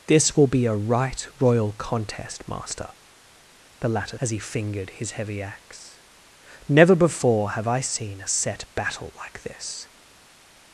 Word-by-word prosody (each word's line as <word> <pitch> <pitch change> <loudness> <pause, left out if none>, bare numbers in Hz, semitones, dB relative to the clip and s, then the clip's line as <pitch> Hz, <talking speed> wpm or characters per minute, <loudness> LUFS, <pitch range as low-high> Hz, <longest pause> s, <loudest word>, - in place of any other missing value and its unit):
"This 155 -2 +6
will 145 -2 +7
be 125 -1 +1
a 110 -2 +1
right 120 +5 -1
royal 120 -5 +3
contest, 110 0 -7
master," - - -9 0.9
the 125 - -1
latter 110 0 -4
as 130 -4 -1
he 110 - -4
fingered 105 -2 -6
his 110 -4 -8
heavy 105 -2 -7
axe. 100 0 -14 0.7
"Never 170 +6 +9
before 130 - +2
have 110 0 -5
I 125 +2 +1
seen 105 -6 -4
a 95 - -12
set - - 0
battle - - -5
like - - -14
this." - - -10
115 Hz, 145 wpm, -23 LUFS, 105-130 Hz, 0.9 s, Never